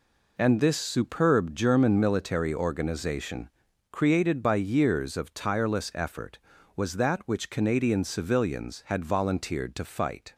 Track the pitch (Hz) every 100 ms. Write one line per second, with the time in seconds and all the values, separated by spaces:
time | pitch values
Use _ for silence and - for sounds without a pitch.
0 | _ _ _ - 123 113 147 151 - 131
1 | 110 - 165 127 85 78 120 127 123 101
2 | 107 98 - 87 80 76 87 76 78 78
3 | 82 71 - 62 62 _ _ _ _ -
4 | 151 165 170 143 113 107 98 131 143 78
5 | 67 - 78 - 104 104 110 104 - -
6 | 85 - 53 - _ - _ - 98 90
7 | 127 175 - 104 - - 107 123 123 101
8 | 92 - 85 127 104 64 60 - - 98
9 | 80 98 98 92 - 78 64 - 82 -
10 | 78 52 -